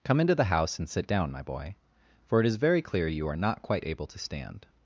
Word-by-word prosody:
Come 130 +2 +3
into 175 +2 +5
the 145 - +4
house 80 -5 +1
and - - -5
sit - - -2
down, 95 -8 0
my 65 0 -9
boy, - - -9 0.5
for 115 - +5
it 115 - +4
is 115 -1 +3
very 165 +9 +4
clear 90 - -1
you 80 -1 -3
are 75 - -3
not 105 +7 -1
quite - - -2
able 80 -2 -5
to - - -18
stand." 70 -3 -9
95 Hz, 260 wpm, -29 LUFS, 80-115 Hz, 0.5 s, into